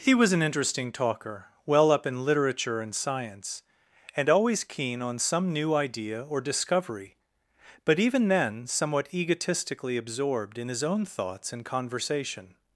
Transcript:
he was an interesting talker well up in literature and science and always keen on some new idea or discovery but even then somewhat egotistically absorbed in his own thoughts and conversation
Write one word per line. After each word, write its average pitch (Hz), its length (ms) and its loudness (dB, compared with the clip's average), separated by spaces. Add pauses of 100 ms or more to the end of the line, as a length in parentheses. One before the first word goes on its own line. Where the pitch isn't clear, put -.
he 262 120 6
was 226 180 6
an 170 80 4
interesting 139 500 0
talker 110 540 -4 (220)
well 151 240 8
up 143 160 2
in 127 180 -4
literature 135 560 0
and 110 140 -8
science 117 640 -8 (540)
and 143 140 2
always 208 340 4
keen 123 360 -6
on 123 200 -4
some 175 340 0
new 151 220 0
idea 117 480 -2
or 143 180 -2
discovery 131 760 -2 (680)
but 156 140 4
even 240 280 2
then 123 380 0
somewhat 147 480 -2
egotistically 165 840 -2
absorbed 117 600 -4
in 120 120 -6
his 123 140 -4
own 196 220 -2
thoughts 95 480 -6
and 120 100 -10
conversation 123 920 -6 (200)